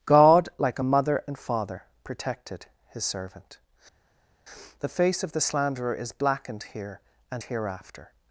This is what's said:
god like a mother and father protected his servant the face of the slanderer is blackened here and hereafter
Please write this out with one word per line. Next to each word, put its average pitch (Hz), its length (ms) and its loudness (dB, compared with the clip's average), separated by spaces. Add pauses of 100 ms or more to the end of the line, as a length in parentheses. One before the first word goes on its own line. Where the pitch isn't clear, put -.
god 156 520 8
like 131 220 -2
a 127 40 -2
mother 139 460 2
and 143 100 -8
father 107 460 -6 (200)
protected - 640 -10 (260)
his 113 120 -8
servant 95 540 -10 (1200)
the 139 100 -6
face 180 340 0
of 160 100 -8
the 156 80 -2
slanderer 135 540 -2
is - 180 -8
blackened 135 520 -4 (100)
here 101 260 -10 (300)
and 123 120 -8
hereafter 107 720 -8 (180)